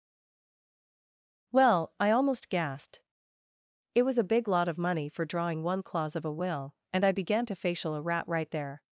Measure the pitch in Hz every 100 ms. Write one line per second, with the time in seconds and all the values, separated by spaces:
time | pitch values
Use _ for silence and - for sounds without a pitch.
0 | _ _ _ _ _ _ _ _ _ _
1 | _ _ _ _ _ 254 262 180 165 _
2 | 208 226 277 254 - 175 156 139 - -
3 | _ _ _ _ _ _ _ _ _ 240
4 | 254 240 190 226 226 180 175 160 175 165
5 | 147 - 160 175 170 160 165 190 - 175
6 | 156 160 156 151 185 151 139 _ _ 185
7 | 196 190 175 214 240 190 180 175 165 151
8 | 165 170 - 165 160 156 143 143 _